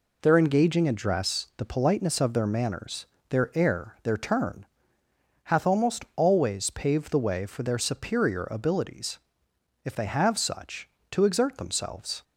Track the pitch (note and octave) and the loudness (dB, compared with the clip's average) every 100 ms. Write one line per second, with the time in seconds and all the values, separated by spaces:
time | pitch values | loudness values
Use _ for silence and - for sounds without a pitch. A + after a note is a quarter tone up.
0 | _ _ D#3 E3 D#3 C#3 E3 E3+ D#3+ G#2+ | _ _ 6 6 6 4 4 4 2 0
1 | G#2 F2+ - - - - A2+ C3 C3+ G#3 | 0 0 -2 -6 -8 -10 -6 0 2 2
2 | E3+ - C3 A#2 G#2+ A2 A#2+ F2+ - - | -2 0 0 2 0 0 -2 -4 -10 -14
3 | - _ _ C3 B2 D#3+ E3+ F2 D#2 - | -14 _ _ 0 0 2 2 2 -6 -6
4 | A2+ G#2+ - A#3+ A2+ G2 - _ _ _ | -2 -2 0 0 -2 -8 -20 _ _ _
5 | _ _ _ _ - D#3+ F3+ G3+ A#3 - | _ _ _ _ -2 0 2 2 0 -2
6 | - - E3 G3 B2 G2 - - C#3+ D3+ | -10 0 2 4 2 -2 -6 -2 -2 -2
7 | D3 D3+ A2 F2+ G2+ - B2 A#2+ - - | 0 0 0 -2 -6 -6 -4 -2 -4 -6
8 | - A#3+ F3 F#2 - A2 D3 F#3 - - | -4 0 0 0 -6 -4 -2 -2 -4 -8
9 | - - _ _ _ _ _ _ D3 - | -10 -10 _ _ _ _ _ _ -10 -6
10 | G2+ C3 G3+ G#3+ - - - - - _ | -4 2 2 2 -4 -6 -10 -14 -16 _
11 | _ - G3+ F#3 C4+ - F#2+ - - G2+ | _ 2 2 4 0 -2 -6 -6 -6 -10
12 | - - _ | -10 -10 _